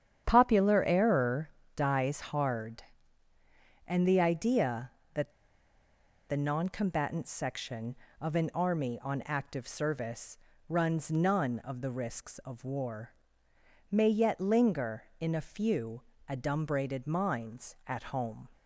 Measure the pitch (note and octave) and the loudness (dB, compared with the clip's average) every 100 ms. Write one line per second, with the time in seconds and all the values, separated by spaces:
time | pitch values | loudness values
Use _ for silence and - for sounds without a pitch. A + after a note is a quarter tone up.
0 | _ _ - A#3 A#3+ G#3 G3+ G#3 - F3+ | _ _ 6 6 8 6 6 4 4 4
1 | A3+ D#3+ B2 C3 D#3 - - - C#3+ C3+ | 4 4 2 0 -4 -14 -14 -2 0 2
2 | C3 D3 - D3 C#3 A#2 A2 A#2 - - | 0 -2 -4 -2 0 -2 -6 -12 -20 -20
3 | _ _ _ _ _ _ - _ - F3+ | _ _ _ _ _ _ -20 _ -2 2
4 | F3+ F#3 E3+ E3 A3+ B3+ C3 A#2 B2+ _ | 4 6 4 2 2 2 2 -2 -8 _
5 | _ - C#3+ _ _ _ _ _ _ _ | _ -4 -4 _ _ _ _ _ _ _
6 | _ _ _ C#3+ C#3+ D3+ F3+ - G3+ E3 | _ _ _ -2 0 0 -2 -2 -2 0
7 | C#3+ E3 - - C3+ - - A2+ A2+ B2 | -2 -4 -8 -6 -6 -6 -8 -6 -6 -10
8 | - - D#3 E3 D#3+ - F3+ E3+ B2+ A#2+ | -18 -8 -2 0 0 0 0 0 -2 -4
9 | C#3 C#3 - C#3+ - C#3 - - D3+ C#3 | -4 -6 -4 -6 -4 -10 -8 -4 -4 -2
10 | A#2 A2+ - - - _ - E3+ E3 E3 | -6 -8 -12 -16 -20 _ -4 0 2 0
11 | - D#3 F#3 G3 C3+ A#2 - B2+ C3 B2 | 0 2 2 2 0 -2 -6 -6 -6 -4
12 | A#2 - - - - B2 C3 C#3 B2+ A2 | -6 -8 -12 -14 -12 -10 -6 -6 -6 -8
13 | A#2 _ _ _ _ _ _ - _ G3+ | -12 _ _ _ _ _ _ -20 _ 4
14 | A3 G#3+ A3+ - F#3+ A3+ A#3+ D3+ A#2 A2 | 4 4 2 2 2 4 4 2 -4 -6
15 | - - E3 E3 - - G#3+ F3 A2+ A#2 | -14 -6 -2 -2 -4 -4 0 0 -2 -10
16 | - _ - C3 C#3+ D3 D#3 C#3 C3+ C3 | -16 _ -10 -6 -2 -2 0 -2 -2 -6
17 | C3+ E3+ G3 B2 A2+ A#2 - - - B2 | -4 -2 0 -2 -6 -12 -16 -16 -8 -8
18 | - C3 A#2+ A#2+ B2+ - | -4 -4 -4 -6 -16 -20